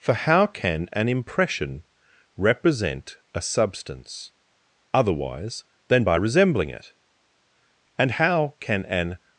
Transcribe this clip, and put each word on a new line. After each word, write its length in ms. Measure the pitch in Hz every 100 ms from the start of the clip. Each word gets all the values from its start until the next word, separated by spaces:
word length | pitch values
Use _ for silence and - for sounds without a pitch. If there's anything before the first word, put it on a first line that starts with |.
For 140 | -
how 320 | 120 - 170 208
can 420 | - 92 80 87
an 140 | 104 117
impression 720 | 127 120 - 185 - 71 67 - _ _ _ _
represent 800 | - 101 117 170 131 92 67 - - _
a 60 | 101
substance, 880 | - - 107 - - 65 58 - - _ _ _ _ _ _
otherwise 680 | 127 110 76 67 65 104 - _ _ _
than 160 | 123
by 120 | 101
resembling 560 | 85 107 143 190 123 73
it? 240 | 60 - _ _ _ _ _ _ _ _ _ _ -
And 120 | 131
how 460 | 113 165 175 147 _
can 260 | - 101 95
an 320 | 92 87 87 _